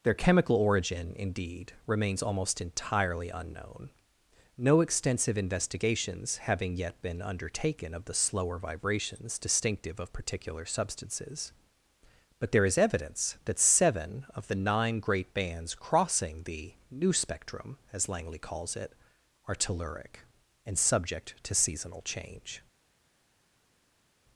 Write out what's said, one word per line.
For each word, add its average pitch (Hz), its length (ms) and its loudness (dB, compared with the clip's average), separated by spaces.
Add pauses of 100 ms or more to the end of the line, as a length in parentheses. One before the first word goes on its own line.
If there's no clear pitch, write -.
Their 113 120 6
chemical 180 400 6
origin, 92 600 2
indeed, 92 580 -6 (120)
remains 107 380 0
almost 98 360 0
entirely 87 720 0
unknown, 85 640 -10 (680)
no 139 240 6
extensive 127 560 2
investigations 95 1000 -2
having 92 380 -2
yet 87 260 -6
been 87 200 -6
undertaken 92 720 -4
of 82 120 -8
the - 80 -10
slower 87 440 0
vibrations 98 840 -4
distinctive - 600 -2
of 90 140 -8
particular 82 520 -6
substances; - 880 -6 (880)
but 113 120 -2
there 104 140 8
is 98 140 4
evidence 101 680 0
that - 140 -2
seven 104 760 4
of - 140 -10
the 104 80 -2
nine 107 460 2
great 98 340 0
bands 82 400 -4
crossing 85 680 0
the 78 280 -10 (160)
"new 165 240 0
spectrum" - 640 -4 (140)
(as 95 160 -2
Langley 82 320 -6
calls - 380 -8
it) 101 160 -8 (560)
are 98 60 -2
telluric, - 680 -4 (440)
and 101 140 -2
subject - 640 0
to - 100 -8
seasonal 87 500 0
change. - 580 -10 (1700)